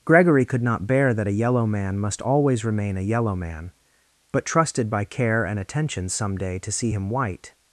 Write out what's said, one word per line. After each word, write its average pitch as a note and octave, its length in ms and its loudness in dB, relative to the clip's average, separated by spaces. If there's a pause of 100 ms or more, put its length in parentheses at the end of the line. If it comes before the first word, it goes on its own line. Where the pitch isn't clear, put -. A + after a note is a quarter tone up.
Gregory D#3+ 420 6
could A#2+ 180 -2
not A2+ 240 0
bear C3 260 4
that G#2 140 0
a G2+ 40 0
yellow A#2 360 2
man G2+ 320 -2
must G#2 220 -4
always C3 440 2
remain G2+ 320 -2
a F#2 40 -4
yellow A2 340 0
man, E2 360 -8 (600)
but C3+ 140 -2
trusted C3 440 0
by G#2 160 -2
care A2+ 400 0
and G2+ 140 -4
attention G2 500 -6
some G2 280 -4
day F#2 200 -4
to G2+ 140 -8
see A2+ 220 -2
him G2 180 -4
white. A2+ 440 -6 (200)